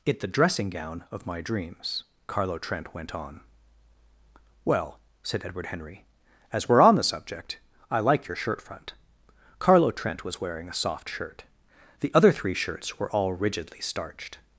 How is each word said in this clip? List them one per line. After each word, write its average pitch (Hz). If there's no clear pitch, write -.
"It 143
the 104
dressing 127
gown 82
of 104
my 85
dreams," 87
Carlo 95
Trent -
went 80
on. 76
"Well," 90
said -
Edward 90
Henry, 85
"as 110
we're 123
on 208
the 120
subject, -
I 117
like 131
your 87
shirt -
front." -
Carlo 170
Trent -
was 90
wearing 85
a 85
soft -
shirt. -
The 139
other 165
three 92
shirts -
were 110
all 95
rigidly 90
starched. -